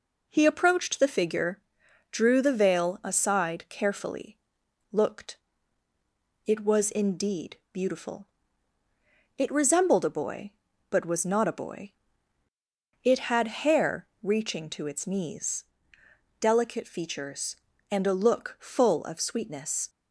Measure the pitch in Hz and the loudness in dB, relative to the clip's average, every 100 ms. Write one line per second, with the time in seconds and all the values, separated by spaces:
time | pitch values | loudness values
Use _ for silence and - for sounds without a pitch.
0 | _ _ _ - 302 311 349 359 - - | _ _ _ 4 4 4 2 2 -2 0
1 | 277 - 170 165 165 196 _ _ _ _ | 0 2 -2 -2 -4 -6 _ _ _ _
2 | _ - 226 262 269 240 202 175 175 196 | _ 2 4 4 2 4 4 4 0 -4
3 | 190 - 208 196 165 170 - - 202 202 | -4 -2 2 2 0 -6 -12 -2 -2 -2
4 | - - - _ _ _ _ _ _ 202 | -8 -8 -12 _ _ _ _ _ _ 0
5 | 214 - - - _ _ _ _ _ _ | 0 -2 -20 -20 _ _ _ _ _ _
6 | _ _ _ _ - 214 208 214 208 214 | _ _ _ _ -2 0 2 2 2 0
7 | 202 170 202 180 - - _ 180 185 - | 0 0 -2 -4 -8 -16 _ -6 -4 -4
8 | - 208 196 _ _ _ _ _ _ _ | -10 -12 -16 _ _ _ _ _ _ _
9 | _ _ _ - 269 294 - 339 370 208 | _ _ _ -4 -2 2 2 4 4 4
10 | 156 156 123 - 202 _ _ _ _ 190 | 2 -4 -6 -8 -14 _ _ _ _ -2
11 | 165 170 175 202 196 - - - 202 _ | 0 -4 0 0 0 -2 -10 -12 -16 _
12 | _ _ _ _ _ _ _ _ _ _ | _ _ _ _ _ _ _ _ _ _
13 | 247 254 - 233 233 - 294 311 160 - | 2 2 2 0 0 0 2 4 2 -2
14 | _ _ 190 220 220 170 156 - 147 143 | _ _ -2 -2 -2 -8 -10 -8 -8 -8
15 | - 196 165 - - - - _ _ _ | -6 -4 -4 -6 -8 -8 -10 _ _ _
16 | _ _ _ _ 220 233 233 233 - - | _ _ _ _ 2 4 2 -6 -8 -8
17 | 165 - 139 135 - - _ _ _ 196 | -8 -8 -10 -8 -10 -10 _ _ _ 0
18 | 196 185 226 214 - - - - 240 151 | 0 4 2 2 -6 -16 -6 2 4 4
19 | - 165 - 233 220 147 156 - - _ | -2 -6 -6 -6 -8 -10 -8 -6 -8 _
20 | _ | _